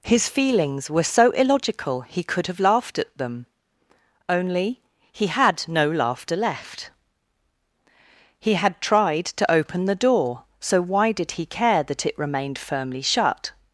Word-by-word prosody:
His 235 Hz, -1 st, +3 dB
feelings 160 Hz, -, 0 dB
were 165 Hz, +2 st, +1 dB
so 235 Hz, +7 st, +5 dB
illogical 235 Hz, -, 0 dB
he 175 Hz, +8 st, -6 dB
could 175 Hz, +1 st, -3 dB
have 185 Hz, +1 st, -7 dB
laughed 210 Hz, +6 st, +2 dB
at -, -, -4 dB
them, 120 Hz, -2 st, -7 dB, 0.8 s
only 180 Hz, +6 st, -1 dB, 0.3 s
he 210 Hz, -3 st, -2 dB
had 250 Hz, -5 st, +3 dB
no 155 Hz, -2 st, +2 dB
laughter 155 Hz, +1 st, -2 dB
left. 230 Hz, +4 st, -5 dB, 1.5 s
He 220 Hz, -, +1 dB
had 195 Hz, -2 st, 0 dB
tried 200 Hz, -6 st, +2 dB
to -, -, 0 dB
open 170 Hz, +3 st, +1 dB
the 200 Hz, 0 st, +1 dB
door, 195 Hz, -, +1 dB, 0.2 s
so 185 Hz, -, +2 dB
why 200 Hz, +5 st, +2 dB
did 175 Hz, -7 st, -5 dB
he 170 Hz, -, -6 dB
care 220 Hz, -4 st, +2 dB
that 145 Hz, +1 st, -5 dB
it -, -, -3 dB
remained 140 Hz, -2 st, -4 dB
firmly 130 Hz, -1 st, -6 dB
shut? -, -, +1 dB
180 Hz, 150 wpm, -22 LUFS, 145-215 Hz, 1.5 s, so